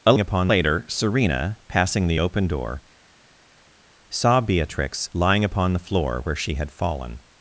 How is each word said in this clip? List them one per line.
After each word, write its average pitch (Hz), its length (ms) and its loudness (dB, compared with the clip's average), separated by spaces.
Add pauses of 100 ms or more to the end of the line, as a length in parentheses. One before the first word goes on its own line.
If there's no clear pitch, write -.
A 113 140 6
upon 95 300 2
later, 85 420 2
Serena, 101 680 0 (120)
passing 92 380 2
the 80 120 2
open 90 300 0
door, 65 340 -6 (1300)
saw 123 320 2
Beatrix 82 720 -2
lying 95 300 2
upon 95 300 0
the 90 80 0
floor 69 420 -2
where 76 140 -4
she - 180 -6
had 71 160 -4
fallen. 65 520 -6 (180)